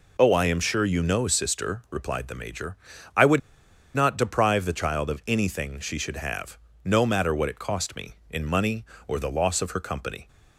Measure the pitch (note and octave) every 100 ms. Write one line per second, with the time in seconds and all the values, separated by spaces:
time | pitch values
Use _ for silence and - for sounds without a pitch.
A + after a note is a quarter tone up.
0 | - - B2+ F2+ F3+ E2+ - A2+ G#2 F2
1 | E2+ G2+ A#2+ - - - - A#2 - C2+
2 | - B1+ B1 A#1+ A1+ - E2+ - - -
3 | - - C3+ D3+ - - _ - - C#3
4 | C#3 - B2 - G#2+ G#2 F2+ E2 D#2 D2+
5 | D2 D2 - A2+ G2 - C#2 C#2 - D2
6 | - D2 C#2+ G1+ G1+ - - _ F#2+ A2
7 | A#2+ G2+ E2+ D2+ D2 - - G2 - -
8 | G1+ - - D#2+ D2+ F2+ G#2+ A2 - -
9 | - C#2+ C2+ C#2+ F#2 F2+ F2+ F#2 - C#2
10 | - - - - _